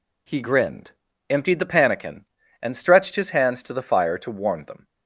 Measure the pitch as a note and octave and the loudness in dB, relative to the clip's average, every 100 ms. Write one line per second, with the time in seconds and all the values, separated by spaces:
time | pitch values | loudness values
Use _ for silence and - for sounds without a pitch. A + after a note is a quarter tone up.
0 | _ _ _ C#3+ A#2 C3+ F#2 G#1+ - _ | _ _ _ -8 0 0 0 -6 -20 _
1 | _ _ _ C#3+ C#3+ F3 F#3 E3+ C3 G2 | _ _ _ -2 0 -2 2 4 4 2
2 | F2 D2 _ _ _ _ A#2+ B2+ - F3+ | -8 -14 _ _ _ _ -10 -4 6 6
3 | F#3 - F#3+ D#3 B2+ B2 - B2+ - G2 | 6 -6 -2 0 0 -2 -8 -10 0 0
4 | E2+ E2+ - G2+ G2+ E2 D2 - _ _ | 0 -4 -8 -6 -4 -4 -10 -20 _ _